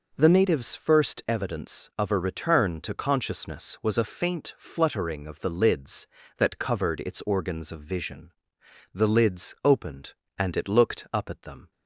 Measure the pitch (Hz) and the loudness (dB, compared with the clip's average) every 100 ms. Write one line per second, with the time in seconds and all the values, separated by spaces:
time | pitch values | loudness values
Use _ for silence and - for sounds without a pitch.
0 | _ - 156 185 190 151 120 - - 156 | _ 4 6 6 4 2 0 -4 4 4
1 | 143 - - 113 92 80 - - - - | 4 -2 -2 -2 -2 -4 -4 -4 -4 -4
2 | 101 98 90 - - 160 98 80 - - | 0 0 0 -4 2 2 2 -2 -8 -6
3 | 135 135 - - - 78 - - 110 104 | -2 -2 0 -4 -4 -4 -6 -2 0 0
4 | 110 - 175 180 - - - - 160 107 | -2 -4 -4 -4 -8 -14 -10 -2 0 0
5 | 85 76 76 78 92 85 110 78 65 - | -4 -6 -10 -6 -6 2 2 2 -2 -2
6 | - _ - _ - - - 113 92 78 | -4 _ -20 _ -2 -2 -4 -2 -2 -2
7 | - - - 98 87 82 80 80 76 90 | -4 -4 -2 -2 -2 -6 -6 -10 -6 -6
8 | - - 80 _ _ _ _ - _ 92 | -6 -12 -18 _ _ _ _ -20 _ 0
9 | 107 110 113 90 - - 147 135 80 69 | 2 4 4 2 -4 0 2 2 0 -10
10 | - _ _ - 95 85 95 110 117 - | -16 _ _ -4 -2 -2 2 4 4 0
11 | - 107 - 82 - 65 - _ | -4 -4 -4 -12 -12 -18 -20 _